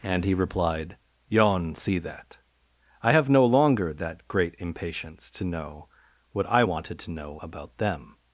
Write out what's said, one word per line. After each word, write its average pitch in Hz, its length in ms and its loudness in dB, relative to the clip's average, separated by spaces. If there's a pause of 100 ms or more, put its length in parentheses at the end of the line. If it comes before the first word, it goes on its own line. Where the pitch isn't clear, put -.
And 90 220 0
he 98 80 4
replied, 85 640 0 (320)
"Yon 98 460 2
see 95 240 -2
that - 400 -12 (640)
I 117 100 4
have 147 160 4
no 135 160 6
longer 120 480 4
that 82 380 -8
great 87 280 0
impatience 82 720 -8
to - 120 -8
know 78 460 -8 (420)
what 98 140 -2
I 120 180 4
wanted 87 380 -2
to - 120 -12
know 76 300 -10
about 76 380 -12
them." 82 380 -4 (160)